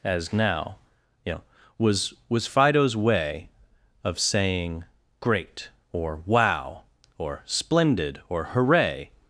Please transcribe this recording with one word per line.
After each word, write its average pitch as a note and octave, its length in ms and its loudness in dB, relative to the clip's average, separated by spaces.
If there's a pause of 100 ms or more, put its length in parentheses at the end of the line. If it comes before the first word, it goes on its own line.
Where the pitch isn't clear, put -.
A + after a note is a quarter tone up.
as F2+ 300 -2
now G2 440 -2 (480)
You E2+ 80 -4
know, D#2+ 120 -8 (360)
was G#2+ 360 0 (140)
was A#2 180 0
Fido's C#3 500 4
way F2 540 0 (540)
Of F2+ 160 -2
saying F2+ 640 -2 (380)
"Great!" - 480 -4 (240)
or D#2+ 320 -4
"Wow!" F#2+ 560 0 (360)
Or D2 280 -6
"Splendid!" B2 840 0
or E2 240 -4
"Hooray!") B2 600 0 (180)